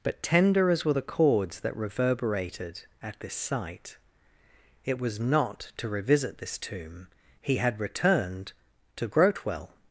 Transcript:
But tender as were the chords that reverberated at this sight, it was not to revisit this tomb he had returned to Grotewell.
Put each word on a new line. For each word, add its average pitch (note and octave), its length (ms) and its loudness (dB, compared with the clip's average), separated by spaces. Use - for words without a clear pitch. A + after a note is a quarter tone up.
But - 200 -4
tender F#3 460 4
as E3+ 140 2
were D3+ 100 2
the C#3 100 2
chords A#2 580 2
that - 160 -4
reverberated G#2+ 1080 -2
at G#2+ 180 -12
this F#2+ 140 -10
sight, F#2+ 640 -6
it B2+ 160 -2
was A2+ 200 -4
not B2 600 0
to A2+ 100 -4
revisit A2 500 2
this - 200 -10
tomb F2 500 -12
he C3 160 0
had A2 240 0
returned G2 720 0
to A2+ 120 -4
Grotewell. D3+ 640 2